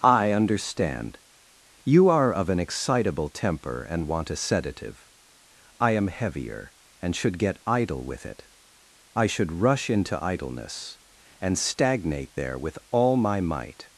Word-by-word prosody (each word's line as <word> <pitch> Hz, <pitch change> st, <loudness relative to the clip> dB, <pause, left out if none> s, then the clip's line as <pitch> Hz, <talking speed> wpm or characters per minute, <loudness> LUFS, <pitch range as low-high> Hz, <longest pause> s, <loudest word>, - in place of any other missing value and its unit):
"I 125 Hz, -5 st, +7 dB
understand. 105 Hz, -1 st, -1 dB, 0.6 s
You 175 Hz, +7 st, +8 dB
are 135 Hz, -8 st, +5 dB
of 95 Hz, 0 st, -2 dB
an 95 Hz, -2 st, +2 dB
excitable 80 Hz, -3 st, 0 dB
temper 60 Hz, -3 st, -4 dB
and 85 Hz, +1 st, -4 dB
want 80 Hz, 0 st, -3 dB
a -, -, -4 dB
sedative. -, -, -3 dB, 0.7 s
I 120 Hz, -1 st, +4 dB
am 105 Hz, -2 st, +2 dB
heavier, 90 Hz, -, -7 dB, 0.3 s
and 90 Hz, -1 st, -2 dB
should 90 Hz, -, -1 dB
get 95 Hz, 0 st, -1 dB
idle 115 Hz, -, 0 dB
with 65 Hz, +2 st, -10 dB
it. -, -, -14 dB, 0.7 s
I -, -, +4 dB
should 85 Hz, +3 st, -2 dB
rush 135 Hz, +2 st, +3 dB
into 100 Hz, -9 st, 0 dB
idleness, 85 Hz, -9 st, -6 dB, 0.4 s
and 95 Hz, -1 st, -1 dB
stagnate 85 Hz, -, 0 dB
there 65 Hz, -2 st, -5 dB
with -, -, -7 dB
all 125 Hz, +2 st, +4 dB
my 105 Hz, -4 st, +2 dB
might." 80 Hz, -8 st, -5 dB
95 Hz, 140 wpm, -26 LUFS, 80-120 Hz, 0.7 s, You